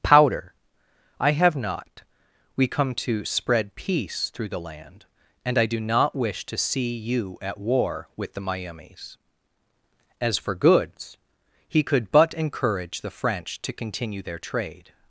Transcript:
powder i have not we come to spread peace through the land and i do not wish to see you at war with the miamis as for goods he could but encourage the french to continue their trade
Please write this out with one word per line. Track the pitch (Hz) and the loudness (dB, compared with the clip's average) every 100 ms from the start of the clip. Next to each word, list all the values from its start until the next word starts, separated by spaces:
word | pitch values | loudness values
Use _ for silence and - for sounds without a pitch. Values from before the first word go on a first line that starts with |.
powder | - 147 143 82 - _ _ _ _ _ _ _ | 10 8 8 2 -8 _ _ _ _ _ _ _
i | 139 | 0
have | 151 175 | 4 2
not | 151 107 85 - - _ _ _ _ _ | 2 -4 -6 -10 -20 _ _ _ _ _
we | - 131 | 0 0
come | - 135 | 2 0
to | 123 - 110 | -2 -2 -2
spread | - - - 117 104 | -2 -4 2 2 0
peace | - - 175 92 - - | -8 -2 -2 -2 -6 -8
through | - 104 | -6 -4
the | 95 | -4
land | 85 78 78 90 - _ _ _ | -6 -12 -16 -20 -20 _ _ _
and | 123 120 | -2 2
i | 113 | 2
do | 113 | 0
not | 110 117 143 | 0 2 2
wish | 139 113 - - | 0 -2 -4 -8
to | 107 | -4
see | - 135 120 117 | -2 -2 -2 -4
you | 110 127 98 92 | -2 -2 -2 -6
at | 98 101 | -8 -6
war | 101 131 95 80 - - | 0 2 2 -2 -10 -8
with | 98 | -6
the | - | -4
miamis | 98 92 90 82 78 - - - _ _ _ _ _ _ _ _ _ _ | -4 -4 -6 -12 -16 -18 -18 -20 _ _ _ _ _ _ _ _ _ _
as | 117 110 | -2 -2
for | - | -4
goods | 90 151 175 85 _ - - _ _ _ _ _ | 2 4 4 2 _ -20 -20 _ _ _ _ _
he | 156 | 0
could | 147 135 110 | 2 0 4
but | 147 165 | 4 4
encourage | 165 156 - 120 95 90 - | 0 -4 -2 -2 -2 -4 -8
the | 101 | -8
french | - 123 95 - - | -4 -4 -4 -8 -8
to | - | -10
continue | - 113 - 113 101 | -8 -8 -6 -6 -6
their | 92 85 | -8 -10
trade | - 123 90 80 - _ _ | -6 -4 -4 -10 -20 _ _